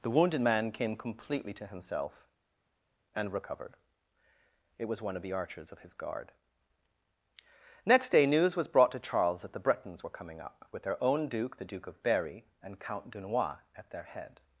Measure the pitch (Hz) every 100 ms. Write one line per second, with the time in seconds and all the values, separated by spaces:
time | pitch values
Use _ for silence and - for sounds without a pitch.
0 | 117 131 175 156 120 110 113 107 113 110
1 | 120 110 - 143 101 101 101 95 90 78
2 | 73 - _ _ _ _ _ _ _ _
3 | _ 107 104 95 - - - - _ _
4 | _ _ _ _ _ _ _ - 110 110
5 | 107 92 92 95 90 - 80 - 87 -
6 | 80 - - _ _ _ _ _ _ _
7 | _ _ _ - _ _ - - - 247
8 | - 165 139 151 180 180 156 135 127 127
9 | - 113 87 87 98 101 135 - 101 82
10 | 85 - 85 82 78 _ - 95 95 92
11 | 127 147 147 113 117 - 92 95 90 -
12 | 120 101 80 82 _ _ 98 98 - 104
13 | - 104 98 120 85 67 _ - - 90
14 | - - 64 - _ _